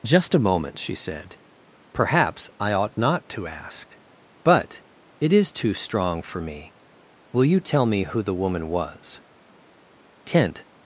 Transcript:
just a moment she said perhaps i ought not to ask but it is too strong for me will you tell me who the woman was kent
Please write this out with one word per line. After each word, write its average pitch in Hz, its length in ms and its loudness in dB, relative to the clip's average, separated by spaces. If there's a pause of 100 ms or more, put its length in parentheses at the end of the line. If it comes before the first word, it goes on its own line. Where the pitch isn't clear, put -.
just 160 280 4
a 170 60 6
moment 90 400 0
she - 160 -8
said 80 420 -8 (560)
perhaps 131 560 2 (100)
i 104 140 0
ought 101 240 -2
not 131 320 0
to 95 160 -8
ask - 540 -14 (440)
but 160 380 2 (380)
it 151 120 0
is 202 200 4
too 104 240 -2
strong 90 480 -2
for - 180 -8
me 76 320 -10 (580)
will 127 140 4
you 175 140 4
tell 147 260 2
me 104 180 2
who 107 200 -2
the 98 120 -2
woman 90 320 -2
was 82 540 -4 (1040)
kent 113 400 0 (200)